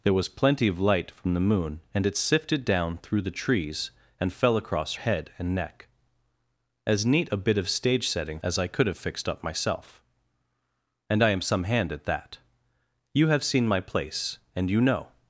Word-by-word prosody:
There 100 Hz, -, +4 dB
was 95 Hz, -2 st, +1 dB
plenty 135 Hz, -4 st, +3 dB
of 90 Hz, -4 st, -1 dB
light 95 Hz, -3 st, +2 dB
from 90 Hz, -, -3 dB
the 90 Hz, -, 0 dB
moon 90 Hz, -6 st, +1 dB
and 100 Hz, -1 st, 0 dB
it 100 Hz, 0 st, +1 dB
sifted 155 Hz, -3 st, +2 dB
down 85 Hz, -5 st, +1 dB
through 105 Hz, +3 st, -2 dB
the 95 Hz, -2 st, -6 dB
trees 80 Hz, -, -1 dB, 0.3 s
and 90 Hz, 0 st, -1 dB
fell 120 Hz, -3 st, +3 dB
across 105 Hz, -, -3 dB
head -, -, -2 dB
and 90 Hz, 0 st, -3 dB
neck. 90 Hz, -4 st, -6 dB, 1.0 s
As 105 Hz, +1 st, +2 dB
neat 150 Hz, +7 st, +3 dB
a 105 Hz, -, 0 dB
bit 105 Hz, +2 st, +1 dB
of 95 Hz, -1 st, -1 dB
stage 125 Hz, +4 st, +2 dB
setting 80 Hz, -2 st, -3 dB
as 90 Hz, 0 st, -1 dB
I 90 Hz, -1 st, 0 dB
could -, -, +1 dB
have -, -, -2 dB
fixed -, -, -6 dB
up -, -, -4 dB
myself; -, -, -4 dB, 1.1 s
and 105 Hz, +2 st, +4 dB
I 110 Hz, -, +7 dB
am 95 Hz, -3 st, 0 dB
some 95 Hz, 0 st, +1 dB
hand 110 Hz, -5 st, 0 dB
at 75 Hz, -, -9 dB
that. -, -, -4 dB, 0.8 s
You 155 Hz, +3 st, +5 dB
have 150 Hz, -2 st, +3 dB
seen 135 Hz, -6 st, +3 dB
my 100 Hz, -3 st, +3 dB
place, 95 Hz, -, -3 dB, 0.2 s
and 90 Hz, 0 st, -1 dB
you 105 Hz, +3 st, +3 dB
know. 125 Hz, -3 st, +2 dB
100 Hz, 195 wpm, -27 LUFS, 90-120 Hz, 1.1 s, I